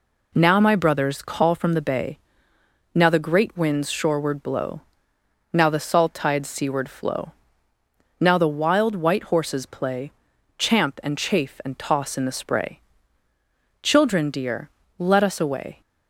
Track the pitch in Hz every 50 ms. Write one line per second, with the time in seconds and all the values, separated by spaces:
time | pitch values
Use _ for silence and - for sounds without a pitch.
0 | _ _ _ _ _ _ _ 160 165 170 185 202 208 214 214 190 160 160 147 143
1 | 139 139 139 - - - - - 160 165 170 - - 170 170 160 151 147 135 123
2 | - - - _ _ _ _ _ _ _ _ _ _ _ _ _ _ _ _ 170
3 | 170 165 165 160 151 160 160 190 233 - _ 175 165 151 147 143 143 - - -
4 | - 156 151 147 147 147 147 143 _ 131 135 113 - 50 50 - _ _ _ _
5 | _ _ _ _ _ _ _ _ _ _ - 170 160 156 151 151 - - - 175
6 | 165 165 _ - - 151 143 143 143 - - - 147 139 131 135 131 127 - -
7 | - - - - - 160 _ _ _ _ _ _ _ _ _ _ _ _ _ _
8 | _ _ _ _ 165 180 180 180 170 156 147 147 151 160 180 202 220 226 214 180
9 | 156 165 180 214 - - 175 165 151 - - 135 127 _ - - 143 131 131 127
10 | 135 147 _ _ _ _ _ _ _ _ _ - - - 233 214 165 139 - -
11 | - 147 147 - - - 208 175 139 - - - - 135 127 - - - 156 143
12 | 135 - - 139 131 127 127 - - - 127 110 - - - _ _ _ _ _
13 | _ _ _ _ _ _ _ _ _ _ _ _ _ _ _ _ - - - 294
14 | 302 240 202 170 151 147 135 139 127 123 113 110 - _ _ _ _ _ _ -
15 | 175 180 196 202 208 190 - - 165 143 135 127 - - - _ _ _ _ _
16 | _